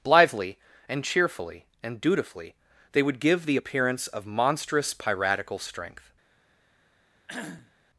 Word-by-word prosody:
Blithely, 135 - +6 0.3
and 135 +2 -4
cheerfully, 135 - -1 0.2
and 115 -1 -9
dutifully, - - -2 0.4
they 145 - +5
would 140 -3 -2
give 170 +1 +2
the 145 -3 +2
appearance 125 -1 -1
of 105 -1 -10
monstrous 140 +6 0
piratical 100 +1 -2
strength. - - -11
130 Hz, 105 wpm, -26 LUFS, 105-145 Hz, 0.4 s, Blithely